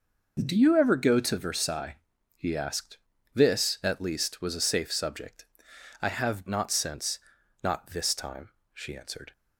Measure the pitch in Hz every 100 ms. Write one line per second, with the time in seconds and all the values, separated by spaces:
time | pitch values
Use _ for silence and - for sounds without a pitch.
0 | _ _ _ - - 185 285 330 262 151
1 | 131 123 - 95 85 - - 78 69 -
2 | _ _ _ _ 87 78 71 - - -
3 | _ _ _ 117 135 98 - - 95 -
4 | 92 78 - - 90 82 - 92 78 -
5 | 80 73 - - - _ - - - -
6 | 101 - 120 104 95 101 - - 80 73
7 | - - _ _ _ _ 92 82 - 87
8 | - - 69 67 69 _ _ - - 67
9 | - - - _ _